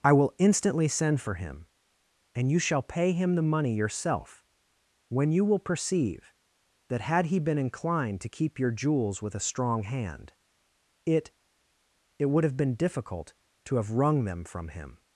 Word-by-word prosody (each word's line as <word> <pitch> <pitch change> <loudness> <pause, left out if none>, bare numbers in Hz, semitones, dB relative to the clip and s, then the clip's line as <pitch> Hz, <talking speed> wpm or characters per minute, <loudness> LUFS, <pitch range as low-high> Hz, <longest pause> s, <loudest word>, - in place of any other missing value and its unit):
I 140 +1 +8
will 140 -1 +6
instantly 190 -4 +5
send 150 -1 +1
for 105 -3 -5
him, 85 -3 -11 0.7
and 125 +2 0
you 170 - +4
shall 165 -5 +2
pay 170 +8 0
him 180 0 +1
the 165 - +2
money 155 -7 +1
yourself, 105 0 -3 0.7
when 140 +5 +2
you 185 +5 +4
will 205 -1 +4
perceive, 175 - -2 0.5
that 120 -1 -3
had 170 +2 +2
he 190 - +1
been 160 -3 0
inclined 130 - -2
to 115 - -8
keep 155 +4 -3
your 130 -2 +1
jewels 115 -5 0
with 105 +1 -7
a 100 - -1
strong 120 -3 -1
hand, 105 - -7 0.7
it 160 -2 +1 0.9
it 145 -1 +1
would 160 +4 +4
have 145 -5 +1
been 135 -4 +1
difficult 130 - -4 0.3
to 135 - -2
have 110 -3 -1
wrung 140 +2 +3
them 90 -3 -6
from 85 -1 -11
him." 75 -7 -15
135 Hz, 170 wpm, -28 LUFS, 110-160 Hz, 0.9 s, I